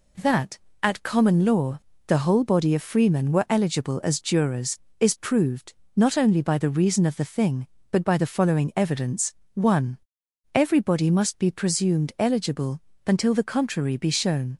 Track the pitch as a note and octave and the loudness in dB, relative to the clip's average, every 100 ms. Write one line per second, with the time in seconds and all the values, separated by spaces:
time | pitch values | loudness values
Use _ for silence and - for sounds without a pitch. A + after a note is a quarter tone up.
0 | _ - C4+ A#3+ C3 - - - G#3 G3 | _ -4 0 0 -2 -12 -20 -4 -4 -4
1 | - A#3 G#3+ F3 G3 G#3+ C3 C#3+ _ - | -2 2 4 4 2 2 -2 -6 _ -20
2 | - D3+ D3 G#3+ B3+ F3+ D#3+ D#3 - A3+ | -2 0 2 0 2 2 2 -2 -2 0
3 | A3+ D3 C3+ E3+ G#3 A3 F#3+ D3+ C#3 C3+ | 2 2 0 0 0 0 0 -4 -4 -4
4 | E3+ D3 - E3+ D3 B2+ B2+ - - _ | -2 -4 -2 0 0 -4 -6 -10 -16 _
5 | G#3+ - - B3 C#3+ B2+ - _ - - | -2 -2 -2 0 0 -2 -12 _ -6 0
6 | A#3+ D4+ B3 E3+ D3+ D3+ D3+ C#3+ F#3+ F#3+ | 2 2 2 2 0 0 0 0 0 2
7 | E3+ D3 D3 - G#3 C3 B2+ - _ F#3+ | 0 0 -6 -2 -2 -2 -8 -18 _ -2
8 | F3+ F3 D#3+ - F#3 D#3 D3 - F#3+ C3+ | 0 0 -2 0 0 2 0 -2 -2 -2
9 | B2+ B2 - - - - A3 F3+ B2+ B2+ | -4 -4 -6 -10 -12 -2 2 2 0 -8
10 | _ _ _ _ _ B3+ D4 D#4 G3+ E3+ | _ _ _ _ _ 0 2 2 2 0
11 | D#3+ F3+ G3+ - F#3 - F#3+ E3 F#3+ E3 | 2 2 0 -2 -2 -2 -4 0 0 0
12 | D3+ - A3+ B3 E3+ C#3+ C#3 C3+ - - | -2 -2 -2 0 -4 -4 -4 -6 -12 -8
13 | - F#3+ A3+ A#3 A3+ C4 C4 - C#3 C3 | -2 0 2 0 0 -2 -2 -2 -2 0
14 | D#3+ - F#3+ D3 B2+ | -2 0 0 0 -2